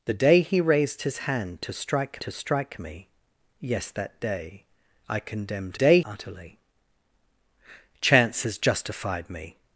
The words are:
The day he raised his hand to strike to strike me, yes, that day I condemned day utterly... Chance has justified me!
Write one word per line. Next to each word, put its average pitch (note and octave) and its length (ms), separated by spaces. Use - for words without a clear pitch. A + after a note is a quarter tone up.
The A#2 100
day D3 260
he F3+ 200
raised D3+ 420
his - 160
hand G#2 320
to - 120
strike - 500
to - 120
strike - 500
me, D#2+ 280
yes, A#2+ 320
that - 260
day F#2+ 460
I A2 120
condemned G2+ 580
day E3 300
utterly... F#2 560
Chance A#2+ 420
has G#2+ 160
justified - 720
me! D#2+ 260